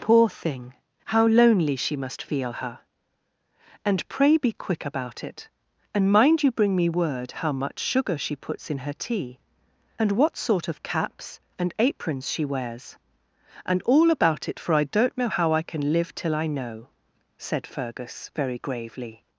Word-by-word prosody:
Poor 230 +1 +7
thing! 130 - -6 0.3
how 225 0 +4
lonely 225 -10 +6
she 145 +3 -2
must 130 -1 -6
feel!" 130 -4 -3
her - - -7 1.0
"And 195 -3 +1
pray, 285 +3 +5
be 245 -7 0
quick 180 -7 -5
about 130 -4 -6
it; 445 0 -10 0.5
and 195 -1 +3
mind 295 +9 +6
you 275 - +5
bring 210 -5 +2
me 175 -2 +3
word 155 -8 -2
how 155 - +1
much 135 0 -4
sugar 255 - 0
she 150 +1 -3
puts 140 - -9
in 145 -3 -3
her 145 +2 -5
tea, 145 - -5 0.6
and 215 -2 +2
what 270 +11 +3
sort - - 0
of - - -6
caps - - -4 0.2
and 180 -1 -2
aprons 160 - 0
she 155 - -1
wears, 130 -3 -6 0.7
and 185 0 +1
all 315 +7 +6
about 165 - +2
it; - - -5
for 170 - -1
I 150 -1 +5
don't 220 - +1
know 250 -2 0
how 170 -7 +1
I 160 0 +2
can 150 -3 -2
live 170 0 0
till 160 -2 -2
I 155 +1 -1
know," 120 -6 -6 0.5
said - - -4
Fergus, 120 -1 -8
very 130 -5 -2
gravely. 115 -3 -8
160 Hz, 175 wpm, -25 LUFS, 135-220 Hz, 1.0 s, Poor